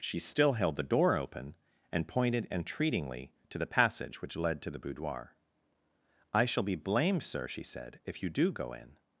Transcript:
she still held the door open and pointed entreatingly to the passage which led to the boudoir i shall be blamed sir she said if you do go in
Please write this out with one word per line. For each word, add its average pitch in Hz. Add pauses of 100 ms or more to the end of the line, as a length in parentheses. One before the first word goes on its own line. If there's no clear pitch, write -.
she -
still 147
held 92
the 73
door 127
open 67 (360)
and 85
pointed 120
entreatingly 80 (180)
to -
the 80
passage -
which -
led 82
to 82
the 67
boudoir 69 (1000)
i 113
shall 123
be 95
blamed 131
sir 64
she -
said 60
if -
you 92
do 156
go 65
in 58 (220)